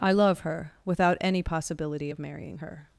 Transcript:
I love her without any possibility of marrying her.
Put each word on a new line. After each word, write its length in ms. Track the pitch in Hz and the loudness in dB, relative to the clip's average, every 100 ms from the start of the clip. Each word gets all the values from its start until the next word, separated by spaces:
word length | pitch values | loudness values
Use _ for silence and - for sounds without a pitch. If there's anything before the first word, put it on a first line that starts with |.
I 100 | 190 | 4
love 260 | 196 202 180 | 6 6 4
her 340 | 165 160 156 _ | -2 -6 -10 _
without 320 | 190 175 180 180 | -2 4 4 4
any 220 | 190 185 | 2 0
possibility 640 | 170 160 - 156 151 147 147 | 0 -4 -4 -6 -4 -4 -6
of 140 | 147 | -6
marrying 400 | 143 147 - - | -10 -10 -12 -12
her. 320 | 160 160 147 | -14 -14 -20